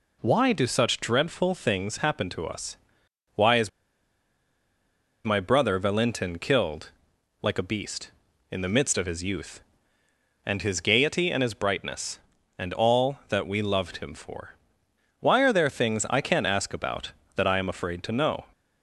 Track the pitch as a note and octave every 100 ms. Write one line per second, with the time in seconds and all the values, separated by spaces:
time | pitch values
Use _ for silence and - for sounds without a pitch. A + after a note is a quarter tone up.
0 | _ _ A2 E3+ C4 G#3 A#2+ - A#2 -
1 | - A#2+ E3 - F3+ F3+ - F#2+ G2+ -
2 | D#3 - F#2+ - D#2+ E2 - - _ _
3 | _ _ _ - G#2+ A#2+ A2 _ _ _
4 | _ _ _ _ _ _ _ _ _ _
5 | _ _ A2 G2+ F2+ C3 A#2+ F#2+ G2+ G#2
6 | A#2 - F2+ E2+ - C3+ E2+ D2+ - _
7 | _ _ _ _ G#2+ G2 F#2 G#2+ - -
8 | - _ _ _ _ G2 F#2 A#2 C#3+ -
9 | F2 E2+ F#2 F#2 - - _ _ _ _
10 | _ _ _ _ - G2+ G2+ F#2 - A2+
11 | D3+ - F3 C3 B2+ G2+ G2+ G2 D2 B1+
12 | - - _ _ _ - F#2 - A2+ B2
13 | C3 C#3+ _ G2+ E2 G2+ G#2 G2 F#2 -
14 | D2 C2 - - - - _ _ _ _
15 | _ _ C#3 A3+ C4+ F#3+ D3 - A#2 A2
16 | - C3 - E3+ G2 G2 - - B1+ -
17 | - - _ - F#2+ F#2+ F#2+ - F2+ F2
18 | - A#2 D3 F2 - _ _ _